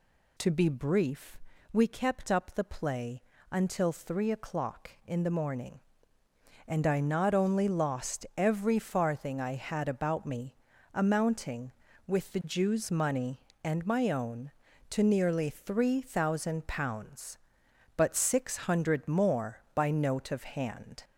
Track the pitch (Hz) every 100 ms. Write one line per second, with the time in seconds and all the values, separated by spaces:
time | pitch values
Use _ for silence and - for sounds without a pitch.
0 | _ _ _ _ 185 156 170 127 143 196
1 | 143 143 - - - - - 208 226 -
2 | 254 254 - 185 - - 185 - 156 127
3 | 120 127 _ _ - 185 185 - 175 156
4 | - 175 214 214 - 170 120 - - -
5 | - 175 175 170 147 131 127 - _ _
6 | _ _ _ _ - - - 156 156 143
7 | 147 156 196 202 190 196 202 175 151 127
8 | - - - - 202 208 208 226 - 185
9 | 160 147 143 135 127 131 - 156 147 131
10 | 151 160 - 120 127 _ _ _ _ -
11 | 196 208 226 226 - 120 127 _ - -
12 | - 190 - 190 160 175 196 220 - 165
13 | 151 135 123 131 _ _ 160 160 175 240
14 | 240 143 117 117 139 _ _ - - -
15 | 214 202 175 165 151 - - 202 247 262
16 | 254 185 156 156 170 160 - - 139 110
17 | 101 139 - - - _ _ _ _ -
18 | 160 - - 254 - - - 170 160 147
19 | - 160 202 123 110 - _ - 151 151
20 | 143 131 - 135 - - 123 - 113 -
21 | -